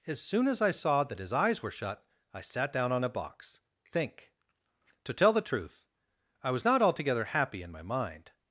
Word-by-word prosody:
As 155 -3 -3
soon 210 +12 +1
as 260 -5 0
I 210 -2 +5
saw 145 -4 +2
that 140 - -10
his 95 -2 -8
eyes - - +3
were - - -6
shut - - -8 0.3
I - - -10
sat 140 - -2
down 125 -2 0
on 125 0 +1
a 125 - +1
box 125 - -9 0.3
think. - - -4 0.7
To - - -6
tell 210 +5 +7
the 220 - +3
truth, 125 - -6 0.6
I 130 - -1
was 125 - -2
not 255 +2 +6
altogether 145 - +3
happy 135 -8 -1
in 85 -1 -13
my 80 -1 -14
mind. 90 -5 -5
135 Hz, 205 wpm, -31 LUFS, 115-180 Hz, 0.7 s, tell